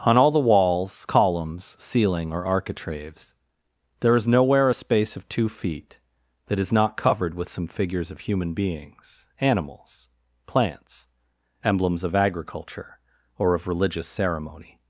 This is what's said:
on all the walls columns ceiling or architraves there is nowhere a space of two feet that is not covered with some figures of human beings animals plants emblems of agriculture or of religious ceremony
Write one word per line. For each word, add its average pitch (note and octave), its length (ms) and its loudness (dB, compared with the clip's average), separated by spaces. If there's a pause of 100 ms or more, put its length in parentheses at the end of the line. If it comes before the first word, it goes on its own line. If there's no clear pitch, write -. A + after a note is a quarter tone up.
on A#2 140 6
all C#3 140 6
the D3+ 80 2
walls F#2+ 680 2
columns F2 680 0
ceiling F2 560 0
or F2 140 -6
architraves D#2+ 880 -4 (640)
there A#2+ 160 4
is A2+ 140 2
nowhere C3 420 4
a B2+ 40 4
space G#2+ 440 0
of F#2+ 140 -12
two A2+ 180 -2
feet - 520 -8 (480)
that G2 120 -2
is F#2+ 100 -2
not A2 280 2
covered F#2+ 360 0
with F2 140 -6
some F2+ 180 -6
figures F2 460 -4
of - 80 -14
human F2+ 320 -4
beings E2 760 -8 (140)
animals F#2 680 -4 (360)
plants - 600 -4 (560)
emblems F#2 400 0
of E2+ 100 -4
agriculture F2 840 -4 (380)
or F2+ 160 2
of E2+ 140 -4
religious F2 380 -2
ceremony D#2 760 -6 (100)